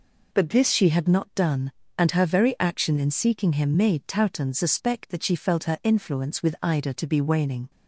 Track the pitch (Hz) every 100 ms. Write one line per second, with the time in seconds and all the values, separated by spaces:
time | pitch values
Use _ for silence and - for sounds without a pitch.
0 | _ _ _ - 156 240 262 - 180 165
1 | 160 185 - - 170 135 135 - - -
2 | 170 175 180 180 240 - 175 - - 147
3 | 143 - 233 220 185 147 143 160 214 151
4 | - 208 214 - 135 131 165 - 240 240
5 | - 170 - 175 - 170 165 160 220 220
6 | - 135 135 - 160 156 170 156 143 135
7 | 143 151 143 160 143 123 127 _